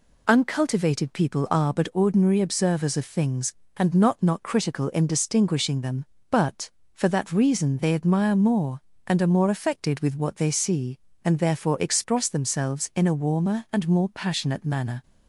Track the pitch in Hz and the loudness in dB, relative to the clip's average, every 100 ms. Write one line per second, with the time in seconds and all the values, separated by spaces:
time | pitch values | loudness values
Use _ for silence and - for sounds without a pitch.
0 | _ _ - 240 254 - 302 202 170 143 | _ _ 2 4 2 -2 0 2 0 0
1 | 147 - 156 143 139 160 151 147 160 190 | -4 -2 0 0 0 2 2 0 -2 0
2 | 202 196 190 196 185 - 185 170 151 147 | 2 4 4 2 0 -2 0 0 -2 -4
3 | - - 143 127 123 - - - 185 180 | -4 -2 -2 -2 -6 -10 -20 -2 0 4
4 | 220 - 180 165 - 226 175 - 139 165 | 2 2 0 0 -2 -2 -2 -4 -4 0
5 | 160 156 - 226 196 151 - 135 127 131 | 0 -2 0 0 2 0 -2 -4 -4 -6
6 | - - _ 254 143 - - _ - - | -8 -20 _ 0 0 -4 -16 _ -20 -2
7 | 190 190 - 175 269 247 143 135 160 160 | 0 0 -2 0 2 2 0 0 0 0
8 | 170 190 208 196 208 233 143 131 _ - | 2 2 2 2 2 2 -2 -8 _ -20
9 | - 180 180 180 190 208 320 294 - 143 | -2 2 4 4 2 0 -2 -2 -4 -2
10 | 147 143 147 - 156 - - 165 127 131 | -2 -2 -6 -2 -2 -2 -2 -2 -4 -10
11 | - - 175 156 165 160 160 151 175 - | -18 -6 -2 2 2 0 -2 -2 -2 -4
12 | - 240 - 151 131 - 135 139 - - | -2 -2 -2 -4 -4 -2 -4 -4 -6 0
13 | 180 151 147 160 180 220 - 220 165 180 | 0 2 0 0 0 -2 -4 -4 2 2
14 | 190 - 190 165 139 135 147 139 123 123 | 0 -4 -4 -2 -2 -4 -4 -4 -4 -6
15 | _ _ | _ _